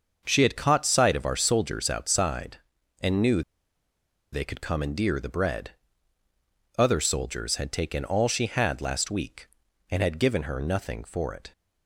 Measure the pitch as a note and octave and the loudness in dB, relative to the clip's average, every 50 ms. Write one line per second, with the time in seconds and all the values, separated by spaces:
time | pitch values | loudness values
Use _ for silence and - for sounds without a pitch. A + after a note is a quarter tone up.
0 | _ _ _ _ _ - - C#3 C3+ A#2 - - - C#3+ D3+ - - - - - | _ _ _ _ _ 0 4 4 4 4 2 0 2 2 2 4 2 2 4 6
1 | B2+ G#2 D2+ C#2+ C2+ C2+ C2 - - - A#2+ A2+ G#2 - G#1+ G#1+ - - B1+ A1 | 6 6 4 2 0 -2 -2 0 2 2 2 2 2 0 -4 -4 -2 -2 -4 -4
2 | - - - - F#2+ E2 B1+ B1 - - - - _ _ _ _ _ _ _ _ | -2 0 2 2 2 0 0 -4 -8 -10 -16 -20 _ _ _ _ _ _ _ _
3 | - F#2+ F#2+ G2 A2 B2 A#2+ E2+ D#2 _ _ _ _ _ _ _ _ _ _ _ | 0 2 2 4 4 4 4 2 0 _ _ _ _ _ _ _ _ _ _ _
4 | _ _ _ _ _ _ - C#2+ C#2 - - - - - E2 D2+ D2 D2 C#2+ D2+ | _ _ _ _ _ _ -6 -6 -4 -4 -8 -10 -4 -4 -2 -2 -2 -2 -2 0
5 | G#2+ G#2 D#2 C2+ C2 C#2 - E2 F#2+ F2 B1+ G#1+ G1+ - - _ _ _ _ _ | 0 0 0 -2 -4 -4 -2 0 0 0 -2 -4 -8 -12 -20 _ _ _ _ _
6 | _ _ _ _ _ _ _ _ _ _ _ _ _ _ _ - A#2+ B2+ A2+ D#2 | _ _ _ _ _ _ _ _ _ _ _ _ _ _ _ 2 4 4 4 2
7 | - - - C#2 C2 B1+ - A#1+ A1 A1 - - C#2+ C#2+ - - E2 - - C#2+ | 2 0 -2 -2 -4 -4 -6 -8 -4 -4 -4 -4 -4 -4 -2 -4 -4 -2 -2 -6
8 | C#2 - F#2+ G#2 A#2 A#2+ - - A#2+ G#2+ - B2+ A#2 E2+ C2+ C2 C#2 C2+ C2+ - | -4 0 2 2 2 2 2 0 -2 -2 0 0 0 0 0 -2 -4 -4 -2 -4
9 | - - G2+ G2+ - - _ - - _ _ _ _ _ _ _ _ _ F#2 F#2 | -4 -2 -2 -4 -4 -4 _ -20 -20 _ _ _ _ _ _ _ _ _ -2 0
10 | G2+ F2 D#2+ D#2+ B2 C3 A#2 E2+ D2 C#2 C#2 B1+ C#2 D#2+ F#2 G2 - - A#1+ A1+ | 0 0 2 2 0 2 2 0 -2 -2 -4 -4 -2 0 0 -2 -2 -4 -10 -10
11 | - - - F2 D#2+ B1 G1+ G1+ - - _ _ _ _ _ _ _ | -10 -8 -4 -4 -4 -4 -6 -10 -16 -20 _ _ _ _ _ _ _